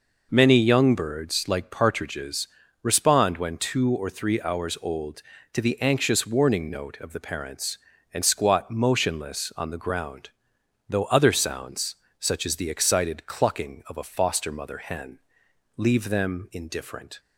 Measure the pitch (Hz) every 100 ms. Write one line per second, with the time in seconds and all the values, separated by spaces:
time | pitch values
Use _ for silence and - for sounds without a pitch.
0 | _ _ _ 113 131 127 113 120 135 117
1 | 78 76 80 - - 92 - - 113 -
2 | 78 - 71 71 - _ _ _ 113 -
3 | 156 147 98 85 85 82 - 131 127 123
4 | 95 - 107 107 82 87 85 - - 80
5 | 76 76 - - _ - 117 - 127 135
6 | - 110 104 117 143 101 78 71 71 -
7 | 82 80 - 80 67 69 - - _ _
8 | _ 92 - - 101 92 - 113 123 123
9 | - 80 73 65 - - 80 82 110 90
10 | 76 65 - _ _ _ _ _ - 101
11 | 98 135 143 - - 65 65 67 - -
12 | _ _ - 85 85 80 85 76 - 95
13 | 85 78 - - 117 - 73 69 - 78
14 | - - 90 - 82 76 71 69 - 82
15 | 65 65 _ _ _ _ _ - 110 120
16 | 104 104 95 90 92 90 82 82 - -
17 | - - _